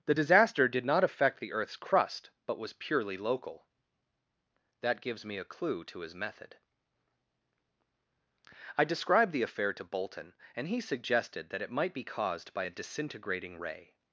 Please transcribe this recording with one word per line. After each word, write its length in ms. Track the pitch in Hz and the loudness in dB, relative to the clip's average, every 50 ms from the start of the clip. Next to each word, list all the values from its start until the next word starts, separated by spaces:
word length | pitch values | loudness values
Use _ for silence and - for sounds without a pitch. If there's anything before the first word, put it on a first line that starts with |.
| _ | _
The 100 | - | 2
disaster 560 | 147 151 151 139 175 196 226 214 - - 131 120 | 2 2 6 8 10 8 8 8 6 4 4 4
did 160 | 120 127 120 | 4 0 2
not 180 | 131 147 180 | 2 4 4
affect 380 | 190 165 - - 143 135 - - | 4 2 4 4 2 2 2 0
the 120 | 123 98 | -10 -6
earth's 240 | - 110 104 - - | -4 -4 -4 -4 -8
crust, 540 | - - - 190 180 107 - - - - - _ _ _ | -14 -2 4 4 4 4 4 -4 -14 -14 -20 _ _ _
but 120 | - 113 - | -6 -4 -4
was 140 | 110 107 | -6 -10
purely 440 | - _ - - 156 135 107 101 95 | -10 _ -4 0 0 0 0 0 -6
local. 480 | 92 101 110 127 127 - 82 80 78 _ _ _ _ _ _ _ _ _ _ _ _ _ _ _ _ _ _ _ _ _ _ _ _ | -4 0 0 0 0 -2 -12 -14 -14 _ _ _ _ _ _ _ _ _ _ _ _ _ _ _ _ _ _ _ _ _ _ _ _
That 200 | - 120 120 - | -2 -2 -2 -2
gives 240 | - 127 117 104 - | -4 -6 -6 -6 -8
me 120 | 107 104 98 | -8 -8 -8
a 60 | 90 | -8
clue 380 | _ - - 180 165 113 85 82 | _ -8 -6 -4 -4 -4 -4 -6
to 160 | - - 92 | -12 -10 -10
his 140 | 85 80 85 | -10 -10 -8
method." 420 | 90 101 107 - - - - - _ _ _ _ _ _ _ _ _ _ _ _ _ _ _ _ _ _ _ _ _ _ _ _ _ _ _ _ _ _ _ _ _ _ _ _ _ _ - - - - - - | -10 -10 -10 -10 -14 -20 -20 -20 _ _ _ _ _ _ _ _ _ _ _ _ _ _ _ _ _ _ _ _ _ _ _ _ _ _ _ _ _ _ _ _ _ _ _ _ _ _ -20 -20 -18 -16 -6 0
"I 80 | - 156 | 0 2
described 480 | 151 165 - - - 175 214 233 190 | 2 0 -4 2 4 4 4 4 4
the 100 | 160 135 | 2 -2
affair 300 | 110 - - - 104 101 | -2 -2 0 -2 -2 -2
to 100 | 98 - | -2 -4
Bolton 520 | 95 87 - 95 95 98 - 85 76 87 _ _ - - - | -10 -6 -4 -4 -4 -6 -8 -12 -14 -14 _ _ -20 -12 -8
and 140 | 117 135 170 | -8 -6 -4
he 100 | 226 247 | -4 -6
suggested 720 | - - 147 120 107 - 120 117 107 - - 90 80 82 | -4 -4 -6 -6 0 2 2 2 2 0 -10 -12 -10 -8
that 140 | - 98 | -8 -8
it 60 | 104 - | -6 -4
might 240 | 120 139 170 185 | -2 -2 -2 -2
be 120 | - 135 120 | -4 -8 -10
caused 480 | - - - 107 95 87 82 - - | -8 -4 -2 -2 -2 -2 -4 -8 -8
by 100 | _ 98 | _ -6
a 100 | 92 90 | -6 -6
disintegrating 880 | 87 - 92 - - - 151 147 - 107 104 104 92 92 90 90 90 | -6 -10 -12 -8 -6 -6 -6 -6 -8 -10 -6 -4 -4 -4 -4 -10 -12
ray." 380 | 82 82 82 78 85 85 _ _ _ _ _ | -10 -8 -8 -10 -10 -14 _ _ _ _ _